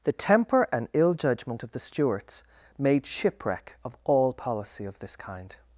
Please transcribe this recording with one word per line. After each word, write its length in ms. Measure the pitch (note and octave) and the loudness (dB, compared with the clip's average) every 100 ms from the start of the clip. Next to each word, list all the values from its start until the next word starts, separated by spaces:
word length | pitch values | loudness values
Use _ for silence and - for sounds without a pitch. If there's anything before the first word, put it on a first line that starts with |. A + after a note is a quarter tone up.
The 80 | - | -2
temper 560 | - - G#3+ A3+ C4 - | 0 4 4 6 2 2
and 140 | A#2+ A2 | 0 0
ill 200 | D3+ E3+ | 2 4
judgment 480 | E3+ C#3+ A#2+ - A#2 | 4 0 0 -4 -10
of 100 | A#2+ | -10
the 80 | - | -10
Stuarts 640 | - - C#3 G2+ - - _ - - - | -8 0 0 0 -6 -12 _ -20 -20 -2
made 260 | C#3 C#3+ | 2 2
shipwreck 720 | - - G3+ - A2 F2+ - - | 0 -2 -2 -2 -6 -6 -10 -16
of 120 | - - | -16 -8
all 280 | - C3+ C3 | 2 4 2
policy 520 | - C3 A2 G#2 - | 0 -4 -4 -6 -8
of 160 | G2+ - | -8 -10
this 160 | G2+ - | -12 -10
kind. 400 | - F#2 F#2 - _ | -12 -14 -16 -20 _